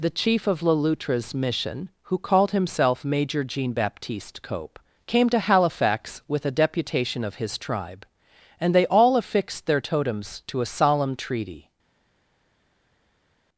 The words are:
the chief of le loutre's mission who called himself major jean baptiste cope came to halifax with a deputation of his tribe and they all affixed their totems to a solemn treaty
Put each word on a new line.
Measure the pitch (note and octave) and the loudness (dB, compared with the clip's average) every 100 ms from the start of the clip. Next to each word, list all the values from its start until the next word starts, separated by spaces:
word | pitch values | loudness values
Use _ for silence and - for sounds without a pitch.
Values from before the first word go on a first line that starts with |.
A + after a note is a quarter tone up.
the | D#3+ | -2
chief | - A3+ A3+ - | 0 2 2 2
of | E3+ | 0
le | E3+ | 2
loutre's | D#3 D#3 D#3+ - B2 A2+ | 2 2 0 0 -2 -2
mission | C3+ C3 A#2 - B2+ F#3+ _ | -2 -2 -2 -4 -8 -12 _
who | - F#3 | -6 -6
called | - F#3+ G3+ | 2 2 4
himself | G#3 F3+ - C3 B2+ | 0 -2 2 2 2
major | C#3 C#3+ C#3+ D3 | -2 -2 0 -2
jean | C3 C#3 C3 | -4 -4 -2
baptiste | A#2 G#2 - - G#2+ - - | -2 -2 -4 -8 -8 -10 -18
cope | - F2+ D#2 - _ _ | -8 -8 -8 -16 _ _
came | - A#3+ A#3+ | -2 2 4
to | A#3 | 2
halifax | F#3 F#3+ E3+ - A#2 G#2+ - - - | 4 4 4 2 0 0 -6 -18 -4
with | C#3+ | -2
a | C#3+ | -2
deputation | C3 D#3 F3 D3+ C#3+ B2 B2+ | 2 2 0 -2 -2 -2 -4
of | G#2+ | -6
his | - A2 - | -4 -8 -6
tribe | - A2 F2 F#2+ - _ _ _ - _ | -6 -6 -6 -14 -20 _ _ _ -20 _
and | F3 | 2
they | F3 F3+ | 4 4
all | G3 A#3+ | 6 6
affixed | B3+ - G#3 F#3+ - - | 4 0 -2 -2 -8 0
their | D3 | -2
totems | - D#3 C3 G#2+ G2+ - - | 0 -2 0 -4 -8 -14 -8
to | C3 | -4
a | |
solemn | A#2+ - D3 D3 C3+ C3 | -4 2 4 4 0 -4
treaty | - A#2+ F#2+ D2+ _ _ _ _ _ _ _ _ _ _ _ _ _ _ _ _ _ _ _ | -4 -4 -4 -10 _ _ _ _ _ _ _ _ _ _ _ _ _ _ _ _ _ _ _